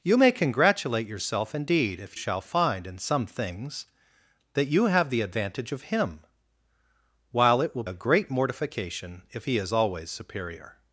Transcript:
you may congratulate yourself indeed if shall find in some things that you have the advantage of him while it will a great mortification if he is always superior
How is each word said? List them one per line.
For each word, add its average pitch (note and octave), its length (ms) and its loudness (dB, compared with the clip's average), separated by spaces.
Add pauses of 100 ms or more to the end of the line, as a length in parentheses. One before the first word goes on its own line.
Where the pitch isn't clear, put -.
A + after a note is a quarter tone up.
you G3 140 4
may C4 140 8
congratulate C3 760 2
yourself G#2+ 460 -4
indeed C#3+ 460 0
if G2 180 -12
shall - 280 -4
find B2 440 0
in F#2 120 -12
some C3 280 -2
things G#2+ 600 -8 (680)
that C#3 160 0
you F3 180 4
have F3+ 220 2
the B2 140 0
advantage G#2 500 -4
of C3+ 120 -8
him A#2 360 -2 (1120)
while A#2+ 300 4
it D#3+ 120 -4
will B2 100 -6
a F#2 80 -6
great B2 380 2
mortification B2 1040 -4
if A#2 140 -10
he B2+ 120 0
is F#2+ 140 -2
always F#2+ 380 0
superior E2+ 680 -12 (160)